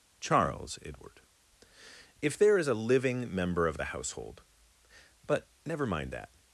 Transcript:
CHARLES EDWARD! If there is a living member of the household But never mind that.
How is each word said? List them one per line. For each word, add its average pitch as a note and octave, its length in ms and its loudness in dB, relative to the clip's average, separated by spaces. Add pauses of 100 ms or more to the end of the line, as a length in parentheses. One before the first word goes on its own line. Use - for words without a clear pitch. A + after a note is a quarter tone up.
(180)
CHARLES - 640 0
EDWARD! - 380 -16 (1000)
If D3 160 -2
there G#3 200 6
is D#3+ 100 2
a C3 60 2
living B2 600 2
member F2+ 340 2
of D#2 100 -2
the C#2+ 100 -6
household A1+ 560 -10 (840)
But - 220 -2 (180)
never D3 200 -4
mind D2+ 260 -2
that. A1 180 -12 (240)